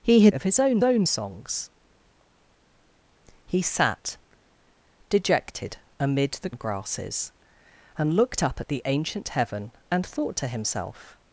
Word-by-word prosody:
He 235 -1 +8
had 210 -1 +10
of - - -5
his 190 +6 +4
own 265 -4 +4
own 245 -7 +5
songs. 100 - -2 1.8
He 180 +1 0
sat, - - +1 0.9
dejected, - - +1 0.2
amid 140 0 +1
the 185 - -5
grasses, 105 -5 -4 0.7
and 155 +2 +1
looked 240 +3 +3
up - - 0
at - - -8
the 140 -5 -3
ancient 155 +9 -2
heaven 110 -4 -3 0.2
and 180 +1 +1
thought 300 - -4
to 135 - -1
himself. 110 -3 -5
155 Hz, 125 wpm, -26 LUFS, -, 1.8 s, had